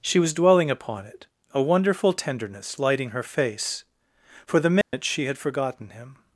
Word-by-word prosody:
She 185 - +2
was 165 -2 +2
dwelling 175 -2 +5
upon 115 -6 -7
it, 105 - -21 0.3
a 135 - +1
wonderful 185 +5 +3
tenderness 110 - -7
lighting 135 -2 0
her 125 -1 -5
face; 120 -8 -3 0.6
for 165 - +3
the 170 +1 +2
minute 180 -8 +1
she 150 -4 -1
had 140 0 -4
forgotten 130 -7 -5
him. 120 +6 -19
135 Hz, 170 wpm, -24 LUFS, 125-170 Hz, 0.6 s, dwelling